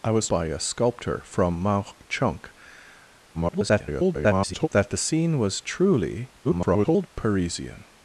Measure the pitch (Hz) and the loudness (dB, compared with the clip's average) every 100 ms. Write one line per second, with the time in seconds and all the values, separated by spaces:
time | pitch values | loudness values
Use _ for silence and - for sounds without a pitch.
0 | 117 110 - 90 82 71 - - 120 - | 2 0 2 0 0 -4 -6 0 0 0
1 | - - - - 90 85 98 101 101 - | -6 -6 -4 0 0 2 0 0 -2 -16
2 | - - 117 73 - - - - - - | -10 -2 -2 -2 -14 -20 -20 -20 -20 -20
3 | - - - 160 170 175 202 147 - 73 | -20 -20 -12 -4 -2 -2 2 0 0 -2
4 | 190 170 107 95 98 - 156 208 190 95 | 0 2 2 2 0 -2 0 2 0 -4
5 | - 160 165 151 101 - - - 190 143 | -2 0 2 2 0 -2 -8 0 2 4
6 | 73 98 127 - - 87 92 92 101 98 | 0 -6 -10 -6 -2 0 2 2 4 2
7 | 90 - 113 98 87 - 62 53 - - | 0 -4 -2 0 -2 -4 -10 -14 -20 -20